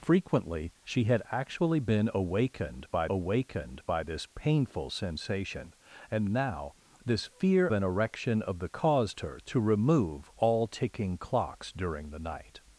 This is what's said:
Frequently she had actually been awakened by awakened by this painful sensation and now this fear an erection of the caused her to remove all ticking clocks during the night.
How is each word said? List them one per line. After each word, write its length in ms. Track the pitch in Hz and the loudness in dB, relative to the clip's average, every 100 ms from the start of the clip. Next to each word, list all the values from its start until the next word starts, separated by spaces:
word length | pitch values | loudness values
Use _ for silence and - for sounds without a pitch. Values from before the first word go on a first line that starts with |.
Frequently 720 | - 180 - 139 82 80 82 - | 4 4 4 -2 0 -6 -6 -10
she 200 | - 127 | -4 0
had 180 | 113 117 - | 2 2 0
actually 480 | 123 135 - 170 160 | -6 -6 -2 0 2
been 300 | 113 107 110 | 2 2 2
awakened 760 | 98 92 95 131 - 76 64 - | 2 0 0 0 -2 -8 -8 -4
by 160 | 87 80 | -2 0
awakened 720 | 98 87 117 131 - 67 64 - | 0 0 0 0 -6 -8 -10 -4
by 160 | 82 | -2
this 260 | 80 78 - | -2 -8 -8
painful 560 | - 151 151 127 90 67 | -4 2 2 2 -2 -6
sensation 840 | - 95 80 - 98 98 - - _ - - - | -6 -6 -6 -4 -4 -4 -8 -14 _ -20 -20 -6
and 220 | 110 104 | -2 0
now 420 | 117 135 80 73 - _ - | 0 -2 -4 -10 -14 _ -12
this 260 | 120 110 - - | -2 -2 -2 -2
fear 300 | 190 185 180 | 2 4 4
an 120 | 104 | 2
erection 580 | 95 92 113 - - 110 | 2 2 0 -2 0 0
of 180 | 104 87 | 0 -4
the 80 | 87 | -6
caused 480 | - 156 147 107 - | 0 4 4 2 -4
her 180 | 78 65 - | -8 -10 -2
to 140 | 127 | 2
remove 680 | 107 104 120 160 87 73 - - | 4 4 6 4 2 -4 -12 0
all 300 | 113 113 113 | 2 4 0
ticking 500 | - 123 - 98 90 | -2 -4 -2 -4 -4
clocks 560 | - 123 90 - - | -2 -2 -2 -8 -14
during 380 | - 90 73 76 | -6 -4 -4 -8
the 80 | 80 | -8
night. 420 | 82 78 - - - | -8 -10 -14 -20 -20